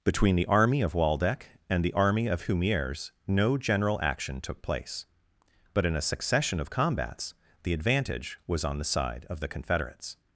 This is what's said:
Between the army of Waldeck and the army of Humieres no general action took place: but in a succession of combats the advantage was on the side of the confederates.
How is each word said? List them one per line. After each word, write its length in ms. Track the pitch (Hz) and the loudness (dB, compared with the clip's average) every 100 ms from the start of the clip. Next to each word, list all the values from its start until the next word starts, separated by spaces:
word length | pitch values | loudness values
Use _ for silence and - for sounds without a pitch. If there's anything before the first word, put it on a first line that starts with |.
Between 320 | - - 104 | 0 4 4
the 120 | 90 - | 4 4
army 340 | 101 113 139 | 4 6 4
of 140 | 90 | 0
Waldeck 520 | 85 78 76 87 135 - - - | 2 2 2 0 -2 -10 -20 -2
and 160 | 92 | 2
the 80 | 85 | 2
army 340 | - 98 107 117 | 2 2 2 0
of 200 | 87 - | -2 0
Humieres 640 | 90 92 92 67 71 - _ - | 0 2 0 -2 -8 -12 _ -2
no 300 | 98 107 139 | 2 2 2
general 420 | - 101 104 107 | 0 2 2 0
action 400 | 76 69 - 65 | -2 -2 -6 -8
took 200 | - 71 | -8 -10
place: 440 | - 65 - - - _ _ _ _ _ _ | -4 -4 -6 -14 -16 _ _ _ _ _ _
but 120 | 104 | 0
in 100 | 85 | 0
a 60 | 80 | 0
succession 580 | - - - 131 156 87 | -2 -4 -2 0 0 -4
of 100 | 69 | -4
combats 640 | - 160 101 58 - - - _ _ | -2 -2 -2 -6 -8 -12 -14 _ _
the 100 | 90 | -4
advantage 680 | 82 92 139 131 62 - - - | 0 2 0 0 -6 -8 -12 -4
was 160 | 82 | -2
on 140 | 76 71 | 0 -2
the 40 | |
side 440 | 73 - 64 60 - | -2 -2 -2 -6 -10
of 100 | 78 | -8
the 80 | 71 | -6
confederates. 680 | - - 87 64 - - - _ | -8 0 0 0 -10 -16 -16 _